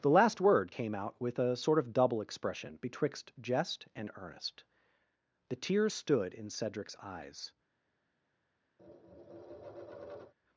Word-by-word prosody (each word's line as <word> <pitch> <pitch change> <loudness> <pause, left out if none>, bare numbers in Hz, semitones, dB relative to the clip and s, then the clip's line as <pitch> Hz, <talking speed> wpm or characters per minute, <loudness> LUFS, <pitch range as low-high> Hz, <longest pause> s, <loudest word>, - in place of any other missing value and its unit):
The 145 - +4
last 215 +6 +7
word 200 +2 +6
came 110 -4 -4
out 100 +3 -7
with 120 0 -4
a 125 -1 +2
sort 155 +5 +3
of 120 -8 +1
double 125 -3 +4
expression, 80 -6 -7
betwixt 130 +4 -4
jest 130 - -1
and 105 -2 -8
earnest. 90 -7 -9 0.9
The 125 - -5
tears 205 +9 +2
stood 145 - 0
in 105 -2 -12
Cedric's - - -6
eyes. - - -12
125 Hz, 120 wpm, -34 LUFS, 110-155 Hz, 0.9 s, last